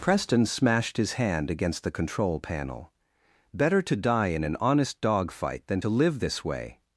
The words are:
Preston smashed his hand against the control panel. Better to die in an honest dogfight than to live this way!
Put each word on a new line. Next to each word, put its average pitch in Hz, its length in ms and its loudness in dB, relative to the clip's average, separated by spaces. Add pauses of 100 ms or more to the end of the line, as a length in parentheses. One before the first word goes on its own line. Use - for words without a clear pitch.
Preston 131 460 4
smashed 117 500 2
his 107 160 0
hand 87 380 0
against 85 320 -2
the 90 80 -2
control 85 480 -2
panel. 71 520 -8 (600)
Better 165 300 2
to 147 120 0
die 110 340 2
in 80 140 0
an 78 160 -2
honest 135 400 0
dogfight 87 680 -2
than 98 120 0
to 101 100 -2
live 135 320 2
this 87 240 -4
way! 60 340 -6 (180)